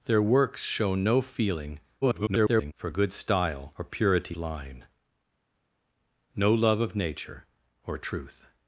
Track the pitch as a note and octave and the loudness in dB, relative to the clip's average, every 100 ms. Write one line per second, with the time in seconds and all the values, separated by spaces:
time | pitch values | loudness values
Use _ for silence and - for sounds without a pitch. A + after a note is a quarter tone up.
0 | - A2 G#2+ C3 C3+ - - - G#2 F#2+ | 2 2 4 4 2 -2 -6 0 0 2
1 | G2 B2+ B2+ - G#2 E2 D2 D2+ _ _ | 2 2 0 -2 -2 -2 -6 -10 _ _
2 | C3+ F2+ G#2+ A2+ G#2+ A2+ D2 - F2 D#2+ | -2 0 0 2 4 4 0 -8 -6 0
3 | G2+ - - G2 F2 C#2+ C#2+ - F2 - | -2 -2 0 2 2 -4 -12 -12 -12 0
4 | G#2 F#2 - E2+ E2 D#2 C#2 B1+ - _ | 2 2 0 -8 -6 -6 -10 -14 -20 _
5 | _ _ _ _ _ _ _ _ _ _ | _ _ _ _ _ _ _ _ _ _
6 | _ _ _ - G2+ A2+ A2+ A2 A2+ G2+ | _ _ _ 0 2 4 4 2 0 -2
7 | E2+ D2+ - D2+ - _ _ _ - D2+ | -4 -6 -12 -16 -20 _ _ _ -10 -8
8 | - F2 - - - _ | -6 -8 -10 -20 -20 _